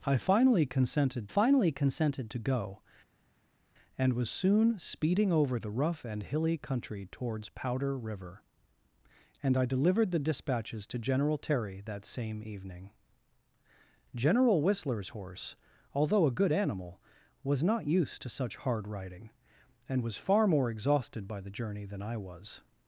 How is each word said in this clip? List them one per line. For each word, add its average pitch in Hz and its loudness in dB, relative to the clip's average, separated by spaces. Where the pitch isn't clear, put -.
I 139 2
finally 208 4
consented 127 0
finally 226 4
consented 139 0
to - -6
go, 107 -2
and 131 2
was 120 0
soon 214 4
speeding 180 0
over 139 2
the 104 -4
rough 147 -2
and 107 -4
hilly 160 0
country 107 -4
towards 110 -6
Powder 131 -4
river; 101 -8
and 131 2
I 127 2
delivered 175 2
the 170 2
dispatches 127 -2
to 127 -6
General 135 2
Terry 107 -2
that 104 -8
same 110 -4
evening. 95 -10
General 180 4
Whistler's 139 0
horse, 92 -10
although 156 4
a 120 0
good 180 4
animal, 107 -2
was 139 0
not 208 0
used 160 0
to 120 -6
such - -4
hard 113 -2
riding, 98 -10
and 127 0
was 113 -4
far 214 2
more 143 4
exhausted 113 -2
by 101 -6
the 98 -10
journey 104 -6
than 98 -6
I 113 -4
was. 92 -10